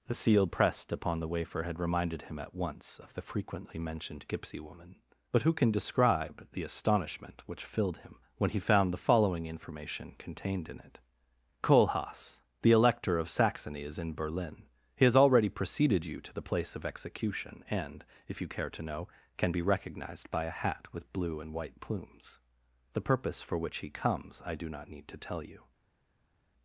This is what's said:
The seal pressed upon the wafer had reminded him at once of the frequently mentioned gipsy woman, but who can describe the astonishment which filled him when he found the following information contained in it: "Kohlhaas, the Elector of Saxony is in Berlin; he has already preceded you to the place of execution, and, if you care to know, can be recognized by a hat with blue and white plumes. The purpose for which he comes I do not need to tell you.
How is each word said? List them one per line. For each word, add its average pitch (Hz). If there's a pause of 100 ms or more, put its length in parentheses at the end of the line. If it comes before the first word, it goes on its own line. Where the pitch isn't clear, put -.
The 120
seal 104
pressed -
upon 82
the 82
wafer 82
had 85
reminded 85
him 76
at -
once 87
of -
the -
frequently -
mentioned 80
gipsy -
woman, 82 (300)
but 113
who 160
can 123
describe 104
the 87
astonishment -
which -
filled 98
him - (180)
when 95
he 98
found 98
the -
following 98
information 76
contained 90
in -
it: - (640)
"Kohlhaas, - (220)
the 117
Elector 110
of 82
Saxony 76
is 76
in 82
Berlin; 80 (280)
he -
has 123
already 127
preceded 98
you 78
to -
the 82
place -
of 76
execution, -
and, 82 (200)
if -
you 87
care 76
to -
know, 80 (260)
can 90
be 87
recognized 90
by 80
a 82
hat -
with -
blue 85
and 80
white 80
plumes. - (540)
The 107
purpose 127
for -
which 80
he 73
comes -
I 85
do 80
not 76
need 73
to -
tell 85
you. 90 (1000)